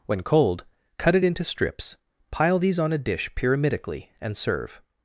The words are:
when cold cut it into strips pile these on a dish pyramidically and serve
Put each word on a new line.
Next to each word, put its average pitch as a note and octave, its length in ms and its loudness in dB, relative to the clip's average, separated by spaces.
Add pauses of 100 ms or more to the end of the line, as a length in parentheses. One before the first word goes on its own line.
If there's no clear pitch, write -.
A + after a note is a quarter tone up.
when G2 160 -2
cold A#2 420 2 (340)
cut E3+ 160 2
it F#3 100 4
into F3 200 0
strips - 520 -6 (340)
pile F3 280 2
these F3+ 200 2
on D#3 140 0
a D#3 60 0
dish A2+ 360 -4
pyramidically B2+ 840 -2
and G#2 160 -6
serve C2+ 460 -4 (220)